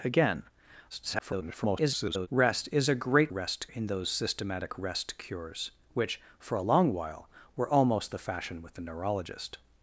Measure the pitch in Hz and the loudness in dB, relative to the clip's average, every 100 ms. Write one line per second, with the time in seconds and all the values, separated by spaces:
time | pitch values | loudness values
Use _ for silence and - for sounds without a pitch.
0 | 131 165 135 82 - _ - - - - | 4 4 4 2 -6 _ -20 -20 -16 -10
1 | - 107 - 95 85 - 110 95 151 131 | -4 -6 -2 -4 -4 -2 0 2 0 0
2 | 101 95 92 127 123 - - 147 135 131 | -2 -2 0 4 4 4 -2 0 2 0
3 | 127 139 151 92 90 - - 120 107 95 | 4 4 4 0 -4 -6 -8 -6 -2 -2
4 | 90 - 110 - 98 92 90 - 92 90 | -2 -2 -2 -2 -4 -4 -6 -6 -4 -4
5 | - - - 90 82 82 - _ _ 123 | -8 -12 -10 -8 -8 -10 -10 _ _ -2
6 | 110 - - _ - 110 95 151 170 90 | -2 -4 -12 _ -4 -2 4 6 6 2
7 | 80 78 - - - - 123 143 127 107 | -4 -8 -16 -20 -14 -4 4 6 6 4
8 | - 101 - 90 - 85 82 - 82 82 | 0 -6 -4 -6 -6 -10 -12 -10 -8 -4
9 | 98 101 85 - - - _ _ | -2 -2 -4 -10 -12 -14 _ _